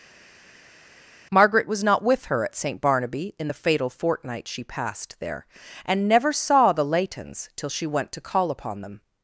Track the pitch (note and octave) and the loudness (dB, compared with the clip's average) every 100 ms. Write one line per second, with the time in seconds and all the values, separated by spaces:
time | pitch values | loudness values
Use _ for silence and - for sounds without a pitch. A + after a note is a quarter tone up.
0 | _ - - - - - - - - - | _ -20 -20 -20 -20 -20 -20 -20 -20 -20
1 | - - - F#3+ G#3 A3 - G#3 G#3 G3+ | -20 -20 2 6 6 6 0 -2 2 2
2 | A3 B3+ - B2+ G#2+ - D3 G2 C#3+ C3 | 4 0 0 -2 -2 -4 -8 -2 2 2
3 | B2 C3 F#3+ - D3+ C#3 E3+ D3+ B2+ - | 0 -6 -8 -6 -6 -2 0 0 -2 -2
4 | E3 D#3+ C3 A#2 - - A#2+ - A#2 G2 | -2 -2 -6 -10 -10 -12 -10 -6 -6 -6
5 | - - E2+ D2 _ - - - - F#3+ | -14 -10 -10 -10 _ -20 -20 -14 -4 -2
6 | G3+ A3+ C#4+ C#4+ - C#4+ A3+ D#3 C#3+ E3 | 4 4 2 -2 2 4 6 4 0 0
7 | F#3+ - D2 - - - C#3+ - D#3+ D3 | -2 -8 -14 -14 -14 -10 -8 -6 -4 -4
8 | - - - F#3+ F3+ C3+ A#2+ G2+ G2+ G#2 | -4 -12 -4 -2 0 -4 -8 -10 -12 -16
9 | _ _ | _ _